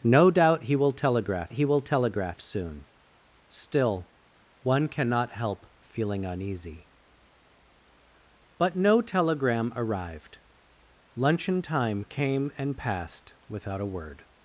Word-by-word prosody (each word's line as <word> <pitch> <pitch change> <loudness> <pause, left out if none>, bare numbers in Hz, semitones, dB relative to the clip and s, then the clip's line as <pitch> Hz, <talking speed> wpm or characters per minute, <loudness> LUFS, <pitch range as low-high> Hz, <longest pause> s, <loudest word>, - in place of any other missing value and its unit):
"No 140 +10 +8
doubt 165 -3 +5
he 145 - +1
will 140 0 +4
telegraph 115 -10 -1
he 145 - +1
will 145 0 +4
telegraph 115 -10 -1
soon. 80 -8 -8 0.6
Still, 110 -11 -1 0.5
one 135 +4 +2
cannot 120 -5 0
help 110 -5 -5
feeling 105 -4 -5
uneasy." 90 -3 -8 1.7
But 180 +1 +1
no 205 +5 +6
telegram 150 - +1
arrived. 95 -10 -6 0.8
Luncheon 165 +8 +1
time 120 - -2
came 140 +2 -2
and 140 0 -3
passed 90 -8 -6 0.2
without 100 -2 -7
a 100 - -3
word. 80 -7 -10
120 Hz, 110 wpm, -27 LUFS, 100-145 Hz, 1.7 s, No